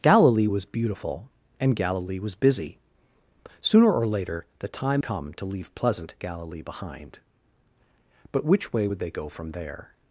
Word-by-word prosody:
Galilee 120 - +7
was 100 -2 -1
beautiful, 115 0 -5 0.3
and 130 -1 +3
Galilee 95 -1 -2
was 105 +1 -5
busy. 135 +8 +2 0.8
Sooner 220 0 +8
or 115 - +1
later 95 -6 -4
the - - -7
time 140 +1 -1
come 95 - -5
to 100 - -9
leave 95 -2 -8
pleasant - - -1
Galilee 85 -2 -9
behind. - - -12 1.1
But - - 0
which 185 0 +2
way 105 -3 +1
would 100 -2 -3
they 85 - -5
go 75 - -7
from 80 +2 -10
there? 80 -4 -10
100 Hz, 155 wpm, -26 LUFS, 90-120 Hz, 1.1 s, Sooner